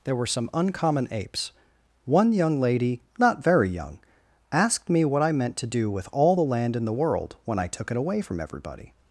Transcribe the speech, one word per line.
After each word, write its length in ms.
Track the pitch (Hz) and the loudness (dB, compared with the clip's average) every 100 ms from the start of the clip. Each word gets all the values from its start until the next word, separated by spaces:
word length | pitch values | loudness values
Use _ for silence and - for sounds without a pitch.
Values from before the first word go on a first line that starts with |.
"There 120 | - | -2
were 100 | 127 | -2
some 240 | 120 - 113 | -2 -2 -2
uncommon 540 | 165 190 185 160 147 123 | 0 -2 0 0 0 -2
apes. 400 | 110 - - - _ _ _ _ _ | -6 -6 -8 -10 _ _ _ _ _
One 280 | - 160 226 | 2 4 4
young 260 | 214 160 147 | 4 2 2
lady, 420 | 127 123 123 123 _ - | 2 2 0 -4 _ 2
not 240 | 240 208 | 2 4
very 260 | 156 175 98 | 2 4 2
young, 300 | 87 73 80 _ _ _ _ _ | -2 -10 -14 _ _ _ _ _
asked 380 | 147 226 - - | 0 2 0 0
me 160 | 170 | 2
what 160 | 156 143 | 2 2
I 100 | 156 | 0
meant 260 | 151 123 - | 0 -2 -4
to 100 | 117 | -4
do 220 | 117 107 | -2 -2
with 200 | 98 - | -4 -6
all 240 | 131 160 | 2 4
the 80 | 185 | 4
land 340 | 147 120 120 | 2 0 0
in 100 | 117 | -2
the 80 | 113 | -2
world 420 | 113 160 92 82 - | -2 0 -2 -4 -10
when 140 | - 101 | -4 -2
I 80 | 90 | -2
took 240 | - 110 | -6 -4
it 60 | 120 | -4
away 240 | 151 208 | -2 -4
from 200 | - 90 | -4 -6
everybody. 540 | 78 71 80 65 - _ _ | -6 -8 -12 -14 -16 _ _